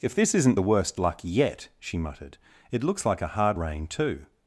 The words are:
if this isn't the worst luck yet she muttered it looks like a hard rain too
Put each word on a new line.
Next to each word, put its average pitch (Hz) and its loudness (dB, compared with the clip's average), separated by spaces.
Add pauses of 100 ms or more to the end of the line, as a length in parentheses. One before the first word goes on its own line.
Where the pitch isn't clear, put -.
if 123 -4
this 220 2
isn't 131 4
the 92 2
worst 98 2
luck 90 0
yet 101 -2 (120)
she - -8
muttered 73 -8 (320)
it 123 -2
looks 196 -2
like 101 0
a 85 -4
hard 104 0
rain 78 -4
too 90 -4 (220)